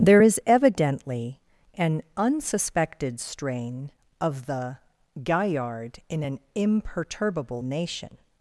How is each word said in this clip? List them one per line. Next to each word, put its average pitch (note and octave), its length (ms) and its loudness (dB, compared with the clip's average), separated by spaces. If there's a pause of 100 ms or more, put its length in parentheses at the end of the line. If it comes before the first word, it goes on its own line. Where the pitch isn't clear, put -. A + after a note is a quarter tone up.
There G3+ 200 10
is A3 260 6
evidently C#3 920 2 (360)
an D#3+ 260 0 (120)
unsuspected F#3 1040 -2
strain B2+ 720 -8 (300)
of C#3 240 -4
the' B2+ 320 -6 (480)
gaillard' B2+ 760 -2 (100)
in D#3+ 140 -4
an C3+ 160 -6 (160)
imperturbable F#3+ 1080 -4
nation. C#3+ 560 -8 (220)